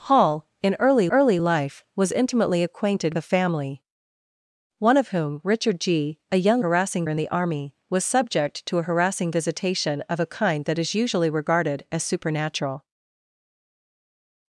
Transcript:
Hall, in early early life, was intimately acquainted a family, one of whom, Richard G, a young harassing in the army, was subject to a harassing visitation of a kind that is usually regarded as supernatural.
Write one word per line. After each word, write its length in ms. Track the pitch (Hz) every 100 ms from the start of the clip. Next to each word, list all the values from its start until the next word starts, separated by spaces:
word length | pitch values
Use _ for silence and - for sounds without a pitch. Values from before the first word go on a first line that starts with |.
Hall, 420 | - 269 170 151 _ _
in 120 | 196 190
early 320 | 254 269 170
early 320 | 262 277 180
life, 420 | 170 165 139 - _ -
was 160 | 185
intimately 500 | 202 254 240 170 175
acquainted 520 | 175 - 208 196 165 160
a 120 | -
family, 520 | 185 180 160 139 139 _ _ _ _ _ _ _ _ _ _
one 160 | 214 277
of 140 | 240
whom, 320 | 185 151 147
Richard 340 | 180 226 233 175
G, 420 | - 165 147 156 _
a 60 | 190
young 260 | 185 247
harassing 460 | 175 175 190 185 160
in 120 | 156
the 100 | 156
army, 480 | 175 180 151 143 _ _
was 160 | 185 -
subject 600 | 254 254 165 147 - -
to 100 | 180
a 60 |
harassing 460 | 165 170 180 - 175
visitation 720 | 165 165 160 190 185 160 147 -
of 100 | 170
a 80 | 165
kind 380 | - 208 151
that 140 | 147 160
is 160 | 160
usually 360 | 208 240 180 165
regarded 540 | 156 147 170 156 143 -
as 100 | 165
supernatural. 840 | - 180 165 151 156 - 143 135 _ _ _ _ _ _ _ _ _ _ _ _ _ _ _ _ _